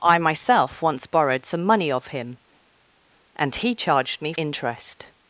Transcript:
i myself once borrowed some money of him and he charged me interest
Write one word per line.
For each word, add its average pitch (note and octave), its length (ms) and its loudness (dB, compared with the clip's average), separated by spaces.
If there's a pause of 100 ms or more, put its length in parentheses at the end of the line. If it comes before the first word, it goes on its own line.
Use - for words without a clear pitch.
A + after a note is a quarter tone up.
i E3+ 160 6
myself D#3+ 640 2
once D#3 260 -2
borrowed C3+ 380 2
some E3+ 180 -4
money F#3+ 280 2
of B2+ 160 -4
him B2 300 -10 (960)
and C#3+ 200 -2
he A#3+ 200 -2
charged C3+ 460 0
me D3+ 140 -4
interest - 760 -6 (180)